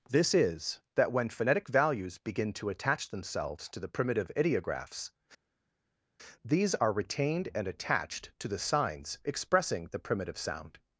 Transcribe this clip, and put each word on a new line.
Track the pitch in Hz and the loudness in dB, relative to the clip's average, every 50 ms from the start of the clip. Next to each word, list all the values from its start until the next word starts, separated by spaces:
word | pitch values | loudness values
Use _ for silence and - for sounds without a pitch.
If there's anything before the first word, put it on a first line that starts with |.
| _ - | _ 4
This | 123 147 170 - - | 4 4 4 6 6
is, | 175 135 90 82 80 - - - - _ _ _ | 4 4 4 2 -4 -6 -8 -10 -10 _ _ _
that | - 123 - | 2 2 4
when | 120 127 120 113 | 2 0 0 0
phonetic | - - 113 123 147 202 - | -2 0 4 4 4 2 2
values | - 123 131 143 156 143 104 92 92 - | 2 4 4 4 4 2 -2 -4 -8 -8
begin | - _ 113 101 123 107 107 98 | -8 _ -4 -2 0 -2 -2 -2
to | - 107 101 | -4 -4 -4
attach | 95 - - 135 147 - - - | -4 0 0 0 0 0 -2 -8
themselves | - 98 87 - - 95 78 71 73 - - - | -8 -10 -8 -4 -4 -4 -2 -2 -6 -8 -12 -12
to | - - | -10 -10
the | 87 | -10
primitive | 90 - - 127 127 117 107 98 - - | -6 -2 -2 0 2 2 0 -2 -2 -2
ideographs, | 123 156 170 131 95 85 82 73 65 62 - - - - - _ _ _ _ - _ _ _ _ _ _ _ _ _ _ _ _ _ _ _ _ _ - - - _ _ | 0 2 2 2 0 0 -2 -6 -6 -6 -10 -12 -12 -12 -12 _ _ _ _ -20 _ _ _ _ _ _ _ _ _ _ _ _ _ _ _ _ _ -20 -20 -20 _ _
these | 110 143 180 208 196 - | 2 2 4 4 2 2
are | - 117 110 | 2 2 2
retained | 98 104 101 - - - 139 147 160 175 185 135 - | 2 0 -2 -2 0 0 0 0 0 -2 -4 -2 -4
and | 104 98 92 | -2 -2 -2
attached | 90 - - - 139 92 78 - - - - - _ _ | -6 -6 0 0 0 0 0 -4 -10 -12 -12 -14 _ _
to | - - | -6 -4
the | 98 90 | -4 -4
signs | - - 156 147 135 95 78 71 71 - - - _ | -2 0 2 2 2 0 -2 -6 -10 -12 -12 -6 _
expressing | 147 135 - - _ - 185 175 - 117 90 85 - | -6 -4 -4 0 _ 2 2 4 2 -2 -4 -4 -6
the | - 101 | -8 -8
primitive | - - 117 98 90 - 78 - | -2 -2 -2 0 0 -4 -6 -6
sound. | - - 76 78 80 76 - - _ _ _ | -4 -4 -4 -6 -10 -14 -18 -20 _ _ _